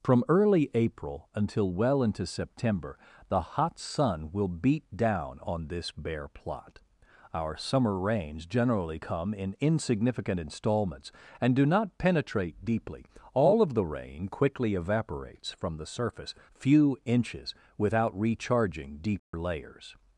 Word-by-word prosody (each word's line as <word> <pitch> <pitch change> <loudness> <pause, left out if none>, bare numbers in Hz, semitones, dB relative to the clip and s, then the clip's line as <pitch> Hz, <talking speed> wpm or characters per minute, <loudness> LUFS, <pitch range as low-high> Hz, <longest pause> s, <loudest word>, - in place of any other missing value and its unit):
From 125 -2 +6
early 185 -2 +6
April 80 -11 -2
until 105 -2 0
well 125 +9 +3
into 105 -5 0
September 105 -8 -4 0.3
the - - +2
hot - - -1
sun 80 -1 -1
will 100 0 0
beat 130 - +1
down 95 - -1
on 85 -2 -5
this 85 +2 -6
bare 75 -1 -8
plot. - - -12 0.6
Our 80 -1 -3
summer 120 -2 +1
rains 85 -6 -2
generally 110 -8 +1
come 105 +6 -4
in 95 0 -6
insignificant 125 - +1
installments 85 -1 -2 0.3
and 120 +2 +5
do 140 +2 +5
not 195 +5 +2
penetrate 110 - 0
deeply; 115 0 -4 0.3
all 215 +3 +7
of 150 - +4
the 110 -3 +3
rain 75 +4 -8
quickly 130 -3 +1
evaporates 90 - -3
from 80 -2 -7
the 75 - -10
surface - - -5 0.2
few 145 -2 +5
inches 120 -1 0 0.2
without 110 -1 +2
recharging 110 - 0
deeper 85 -1 -5
layers. 85 0 -7
105 Hz, 135 wpm, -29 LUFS, 85-125 Hz, 0.6 s, all